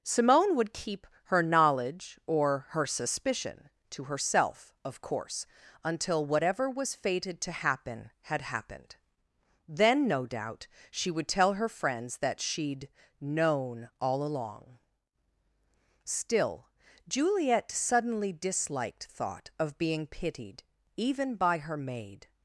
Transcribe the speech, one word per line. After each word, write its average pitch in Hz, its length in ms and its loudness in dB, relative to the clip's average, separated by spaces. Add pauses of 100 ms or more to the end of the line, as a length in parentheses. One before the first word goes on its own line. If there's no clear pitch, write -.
Simone 302 520 6
would 226 180 0
keep - 320 -10 (200)
her 180 180 4
knowledge 156 800 4
or 143 440 2
her 151 180 0
suspicion - 800 -4 (220)
to 139 140 -8
herself, - 680 0 (100)
of - 160 -10
course, - 460 -6 (380)
until 160 420 -2
whatever 165 420 2
was 262 280 -4
fated 180 460 -2
to 185 100 -6
happen 123 580 -4 (120)
had 147 200 -4
happened. 110 540 -10 (720)
Then, 226 400 4
no 135 180 0
doubt, 113 420 -8 (220)
she - 220 -4
would 160 160 -4
tell 196 260 4
her 214 160 -2
friends 123 480 -4
that 127 240 -2
she'd 139 480 -4 (300)
"known 143 720 0 (120)
all 131 240 0
along." 123 540 -8 (1200)
Still, - 680 -2 (380)
Juliet 285 640 2
suddenly 226 600 0
disliked 151 800 -4
thought - 500 -6
of 151 220 -2
being 160 300 -2
pitied 123 560 -8 (320)
even 262 400 -2
by 175 240 2
her 151 160 -6
maid. 120 500 -8 (180)